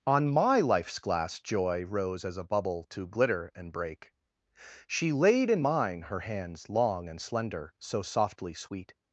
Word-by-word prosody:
On 145 +1 +5
my 225 - +6
life's - - +2
glass 80 -1 -2
joy 90 -1 -1
rose 95 -1 -3
as 90 -2 -5
a 95 - -7
bubble 90 -2 -2
To 95 +2 -9
glitter 100 -3 +1
and 85 -2 -14
break. 85 -1 -8 0.7
She 165 -1 +1
laid 215 - +6
in 215 -8 +4
mine 135 - +1
her 95 +2 -6
hands 90 -5 -8
long 100 -6 +1
and 80 +1 -12
slender, 115 -2 -5
So - - -3
softly - - -2
sweet. 95 -1 -11
95 Hz, 165 wpm, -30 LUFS, 85-135 Hz, 0.7 s, my